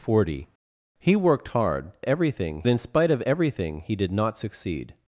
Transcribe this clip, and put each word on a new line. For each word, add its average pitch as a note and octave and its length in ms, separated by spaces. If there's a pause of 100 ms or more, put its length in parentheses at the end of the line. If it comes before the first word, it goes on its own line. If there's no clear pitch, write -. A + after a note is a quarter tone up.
Forty, E2 460 (500)
He F3+ 180
worked F3 340
hard, E2+ 520
everything B2 640
in A#2+ 140
spite D#3+ 320
of B2 100
everything B2 640
he A2 120
did G2 160
not G#2+ 280
succeed. D#2+ 560 (220)